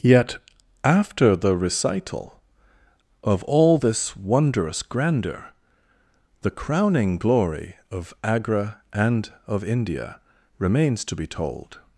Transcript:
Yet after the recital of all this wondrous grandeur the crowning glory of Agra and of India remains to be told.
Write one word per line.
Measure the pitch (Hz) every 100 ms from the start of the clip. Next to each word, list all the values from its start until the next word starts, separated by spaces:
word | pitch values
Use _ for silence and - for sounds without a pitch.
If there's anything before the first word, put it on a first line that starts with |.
Yet | 123 123 117 - _ _ _ _
after | 131 185 208 - 120
the | 92 98
recital | 90 90 - - 190 - 57 - - _ _ _ _ _ _ _ _
of | - 101
all | - 147 160
this | 160 123 113 -
wondrous | 101 98 127 151 117 80 82
grandeur | - 117 156 147 85 - - _ _ _ _ _ _ _ _ _
the | -
crowning | - - 160 208 165 101 87
glory | 110 127 90 76 78 - _
of | 92 82 -
Agra | 110 113 110 104 101 - _
and | 104 110 117 107 -
of | - 104
India | 95 120 104 69 58 - _ _ _ _
remains | 92 123 156 113
to | - 76
be | 78
told. | - 78 64 69 - _